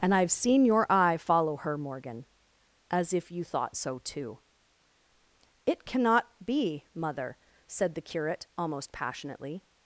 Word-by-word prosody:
And 185 +2 +4
I've 180 -3 +4
seen 260 +2 +7
your 225 -3 +5
eye 180 -3 +6
follow 165 -2 +2
her, 150 +1 -4
Morgan, 130 -4 -10 0.6
as 175 0 +1
if 175 -1 -2
you 175 0 -6
thought - - -4
so 130 -2 -2
too." 125 -5 -7 1.3
"It - - -1
cannot 240 -2 +3 0.2
be, 210 - -2
mother," 150 -6 -6 0.3
said 185 -4 -1
the 165 - -8
curate, 165 +1 -5
almost 155 -5 -5
passionately. 140 +6 -8
165 Hz, 140 wpm, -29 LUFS, 145-190 Hz, 1.3 s, seen